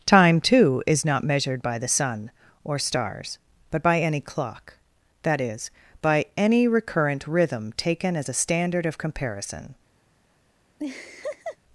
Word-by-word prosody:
Time, 175 -5 +8
too, 215 - +5
is 155 -1 +2
not 145 -3 +1
measured 135 -3 -1
by 120 -1 -4
the 125 - -7
sun 120 -5 0 0.3
or 145 -2 -4
stars, 135 - -4 0.3
but 160 -1 -4
by 170 -1 +4
any 155 -3 0
"clock" - - -9 0.5
that 150 -4 0
is, 115 -2 -6 0.3
by 155 -1 +2
any 230 +4 +4
recurrent 165 -12 0
rhythm 135 -10 -1
taken 170 - -2
as 140 -3 -5
a - - -7
standard 175 +4 0
of 160 - -4
comparison. 135 -10 -8
155 Hz, 135 wpm, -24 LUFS, 130-170 Hz, 0.5 s, Time